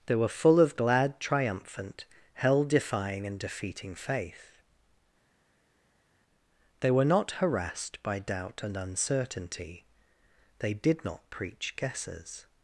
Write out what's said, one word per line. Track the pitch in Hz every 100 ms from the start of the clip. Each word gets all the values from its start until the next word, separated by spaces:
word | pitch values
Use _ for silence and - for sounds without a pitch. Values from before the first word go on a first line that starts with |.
| -
They |
were | 117 113
full | - 160 165
of | 156 -
glad, | 117 127 139 -
triumphant | - 143 123 95 - - 98 - - - _
Hell | - 127 139
defying | 147 147 - 107 98 98 101
and | 98
defeating | 98 - 98 - 98 87
faith. | - 135 85 - - _ _ _ _ _ _ _ _ _ _ _ _ _ _ _ _ _ _ _ _ _ _ _
They | 131
were | 127
not | 139 185 202 -
harassed | 180 110 85 - - -
by | 107 101
doubt | 95 95 92 -
and | 107
uncertainty. | 98 95 95 - 135 123 - 87 - 82 87 _ _ _ _ _ _ _ _
They | 107
did | 104 156 160
not | 95 78 _
preach | - 92 - -
guesses. | - 131 - - 85 82 - - _